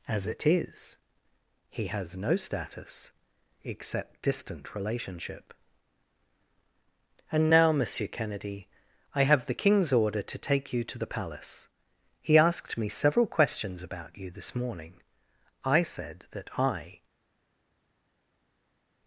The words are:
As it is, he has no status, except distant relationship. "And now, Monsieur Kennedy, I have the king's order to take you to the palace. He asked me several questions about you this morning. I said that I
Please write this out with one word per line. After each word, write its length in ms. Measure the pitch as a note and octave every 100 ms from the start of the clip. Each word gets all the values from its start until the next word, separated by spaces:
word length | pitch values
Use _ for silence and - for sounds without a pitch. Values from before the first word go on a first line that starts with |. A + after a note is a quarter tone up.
| -
As 200 | A2 G2
it 180 | A#2
is, 520 | D3 F3+ - - - - _ _ _ _ _ _ _
he 180 | - G2
has 300 | G#2 F2 F#2
no 180 | G#2
status, 760 | F#3+ - F#2+ D#2 - E2+ - - _ _ _ _ _
except 580 | B2+ G#2+ - A2 - _
distant 500 | - C3+ - E2 -
relationship. 800 | G2+ G2+ A#2+ - F2 - - _ - _ _ _ _ _ _ _ _ _ _ _ _ _ _ _ _ _
"And 200 | D#3 D#3
now, 220 | E3 E3
Monsieur 360 | D3+ B2 - G#2
Kennedy, 600 | - A2 G2+ G#2 G2+ - _ _ _ _
I 100 | C#3+
have 220 | C#3 C#3
the 100 | -
king's 380 | B2 G3+ G#3 D#3+
order 300 | B2 G#2+ G#2
to 140 | - -
take 340 | - C#3+ -
you 100 | B2
to 160 | A#2 A#2
the 80 | A2+
palace. 600 | - F2+ D2 - - - _ _ _ _ _
He 160 | - D#3
asked 400 | E3 E3 - -
me 120 | G#2+
several 380 | - D3 A#3 A#3+
questions 560 | - D3 - G2+ F2+
about 340 | F2 F2+ E2 -
you 140 | F#2
this 240 | F#2 -
morning. 460 | B2 B2 F2+ E2 F#2 _ _ _ _ _ _
I 200 | C3 D3
said 420 | E3+ - D#2 E2+ -
that 280 | G2+ - -
I 420 | C3+ F2+ E2 - _ _ _ _ _ _ _ _ _ _ _ _ _ _ _ _ _ _ _ _